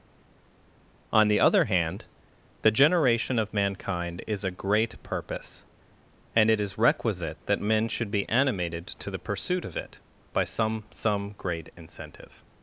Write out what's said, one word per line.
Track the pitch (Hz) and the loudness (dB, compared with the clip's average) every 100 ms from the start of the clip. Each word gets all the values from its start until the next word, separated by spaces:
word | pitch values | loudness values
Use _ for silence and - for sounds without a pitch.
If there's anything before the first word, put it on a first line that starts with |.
| _ _ _ _ _ _ _ _ _ _ _ | _ _ _ _ _ _ _ _ _ _ _
On | 110 107 | 4 4
the | 104 | 4
other | 147 202 123 | 4 4 2
hand, | 92 82 95 - _ _ _ _ _ | 0 0 -4 -12 _ _ _ _ _
the | 139 | 2
generation | 120 147 180 139 117 - 123 | 4 4 4 4 2 0 -2
of | 107 | 0
mankind | 104 101 95 - 90 87 87 - | 0 0 -2 -4 -2 -2 -6 -4
is | 104 | -2
a | 95 | -2
great | 90 98 107 113 - | -4 0 2 0 -6
purpose, | - 90 - 87 - - - _ _ _ _ _ _ | -6 -6 -4 -8 -8 -16 -20 _ _ _ _ _ _
and | 113 110 | 4 4
it | 110 | 4
is | 101 - | 0 2
requisite | 117 160 117 90 82 - - | 2 4 -2 0 -4 -6 -2
that | 98 | 0
men | 104 110 110 | 2 2 0
should | - 104 | -2 -2
be | 101 - | -2 0
animated | 117 139 98 85 85 87 | 0 0 0 -2 -4 -8
to | - - | -10 -6
the | 92 | -6
pursuit | - 101 - 180 | -4 -6 -2 -4
of | 95 82 | -4 -8
it | - - _ _ _ | -10 -16 _ _ _
by | 101 | -2
some | 92 - 110 110 107 | -2 0 0 -2 -8
some | - 110 104 101 101 | -4 0 0 -4 -6
great | 92 82 80 - | -4 -4 -8 -14
incentive. | 82 - 78 - - - - _ | -14 -12 -12 -12 -18 -20 -20 _